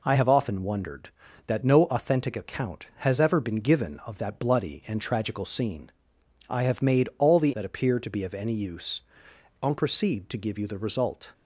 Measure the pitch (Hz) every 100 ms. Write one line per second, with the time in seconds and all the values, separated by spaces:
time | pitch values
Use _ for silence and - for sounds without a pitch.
0 | 139 135 123 139 127 98 95 104 90 69
1 | - _ - - - 110 127 143 170 120
2 | - 131 127 110 - - 120 80 - -
3 | 135 127 156 175 120 110 110 156 90 73
4 | - 107 101 - 120 123 90 71 - 110
5 | - 113 107 - 98 - 117 78 64 _
6 | _ _ _ _ - 123 127 123 135 131
7 | 123 _ 147 170 147 120 95 - 131 123
8 | 113 101 92 98 110 110 98 85 - -
9 | _ - - - _ _ 135 147 - -
10 | 208 110 90 107 107 101 104 101 107 131
11 | 117 69 - _